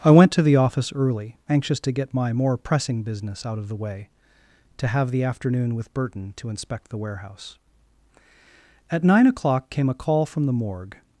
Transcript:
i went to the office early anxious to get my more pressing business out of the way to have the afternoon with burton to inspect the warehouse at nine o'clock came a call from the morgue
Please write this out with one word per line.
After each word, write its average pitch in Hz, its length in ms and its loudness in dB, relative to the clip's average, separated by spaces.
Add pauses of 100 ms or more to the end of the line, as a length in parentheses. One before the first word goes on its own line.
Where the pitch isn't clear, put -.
i 160 60 6
went 175 220 10
to - 100 0
the 151 140 4
office 131 380 0
early 117 420 -4 (120)
anxious 143 340 0
to 135 100 -2
get 127 220 -6
my 123 200 -2
more 127 240 0
pressing 123 460 -2
business 104 420 -8
out 110 140 -6
of 104 80 -10
the 110 80 -8
way 104 340 -10 (680)
to 135 100 -4
have 127 240 -2
the 127 120 -2
afternoon 123 520 -2
with 113 180 -10
burton 101 440 -8
to 117 120 -12
inspect 110 400 -12
the 113 80 -10
warehouse 101 600 -12 (1300)
at 165 140 -2
nine 208 240 6
o'clock 143 420 0
came 139 200 -2
a 127 40 -2
call 156 320 0
from 147 220 -4
the 127 60 -2
morgue 98 440 -8 (220)